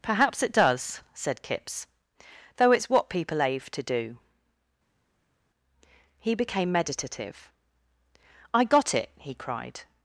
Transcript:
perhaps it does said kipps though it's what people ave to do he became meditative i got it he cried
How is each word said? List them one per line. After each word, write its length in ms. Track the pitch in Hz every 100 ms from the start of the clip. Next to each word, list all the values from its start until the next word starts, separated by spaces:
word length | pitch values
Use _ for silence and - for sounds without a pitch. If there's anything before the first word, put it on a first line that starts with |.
perhaps 400 | - 208 262 -
it 100 | 247
does 500 | - 156 127 - - -
said 300 | - 151 127
kipps 420 | - 127 - - - _ _ _ - - -
though 160 | - 247
it's 180 | 247 -
what 180 | 247 -
people 320 | 180 160 156
ave 300 | 135 131 -
to 140 | -
do 340 | 131 120 113 120 _ _ _ _ _ _ _ _ _ _ _ _ _ _ _ _ _ _ _ _
he 160 | 220
became 380 | 226 240 190 180
meditative 800 | 175 165 135 135 - 101 - - _ _ _ _ _ _ _ _ - -
i 100 | 233
got 320 | 247 285 -
it 160 | 123 98 _
he 180 | 143
cried 460 | 127 - 117 123 - - _